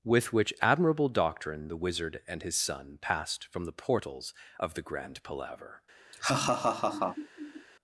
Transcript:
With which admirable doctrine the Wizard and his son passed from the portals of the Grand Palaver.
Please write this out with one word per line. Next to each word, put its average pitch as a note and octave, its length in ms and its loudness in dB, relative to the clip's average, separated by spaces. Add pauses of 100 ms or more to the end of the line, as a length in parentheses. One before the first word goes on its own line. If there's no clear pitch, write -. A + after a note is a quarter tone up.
With A#2 300 4
which G#2+ 180 4 (120)
admirable D3+ 460 6
doctrine D#2+ 600 0
the E2 80 -4
Wizard E2+ 500 -2
and E2+ 160 -8
his F2 140 -4
son C#2+ 460 -4
passed - 420 -2
from F2+ 220 -8
the D#2+ 60 -6
portals D#2+ 600 -2 (280)
of E2 160 -4
the E2 80 -6
Grand C#2 400 -8
Palaver. - 580 -10 (2000)